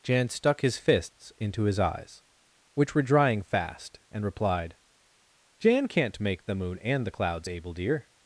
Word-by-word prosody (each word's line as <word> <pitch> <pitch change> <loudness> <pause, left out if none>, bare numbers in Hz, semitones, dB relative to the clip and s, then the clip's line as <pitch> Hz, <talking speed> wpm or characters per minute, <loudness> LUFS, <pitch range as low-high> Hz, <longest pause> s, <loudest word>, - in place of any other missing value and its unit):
Jan 125 -1 +2
stuck 145 +6 +1
his 130 -4 +2
fists - - +1
into 110 +1 -3
his 105 -1 +1
eyes, 95 - -2 0.5
which 145 +1 +1
were 150 - +6
drying 135 -6 +4
fast, - - -4
and 105 -1 -6
replied, 90 -5 -2 0.8
"Jan 255 +5 +5
can't 170 -8 0
make 100 -5 -3
the 100 - -3
moon 90 -1 -5
and 125 +2 -1
the - - -5
clouds, 85 0 -3
Abel 90 -1 -9
dear!" 135 - -2
105 Hz, 165 wpm, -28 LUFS, 90-140 Hz, 0.8 s, were